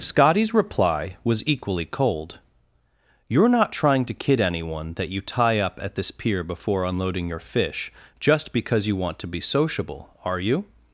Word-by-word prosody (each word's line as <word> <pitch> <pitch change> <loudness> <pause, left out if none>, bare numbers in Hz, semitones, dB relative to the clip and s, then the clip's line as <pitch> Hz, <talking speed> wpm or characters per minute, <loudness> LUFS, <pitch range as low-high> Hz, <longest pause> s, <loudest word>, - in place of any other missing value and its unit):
Scotty's 205 +10 +5
reply 95 - +1
was 115 +1 0
equally 100 - -1
cold. 80 +2 -2 0.9
"You're 165 - +5
not 240 -4 +4
trying 135 -4 +3
to - - -5
kid 135 -4 +2
anyone 80 -4 -3
that - - -4
you 95 +1 -4
tie 115 +1 +2
up 95 -3 -2
at - - -8
this - - 0
pier 100 -6 -2
before 90 +3 -3
unloading 90 -1 -2
your 80 -1 -6
fish - - -2 0.3
just 155 +1 +3
because 115 -3 0
you 105 - +1
want 90 -3 -4
to 95 - -7
be 85 0 -6
sociable, 150 - -2
are 90 0 -2
you?" 130 - 0
100 Hz, 170 wpm, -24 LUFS, 90-140 Hz, 0.9 s, Scotty's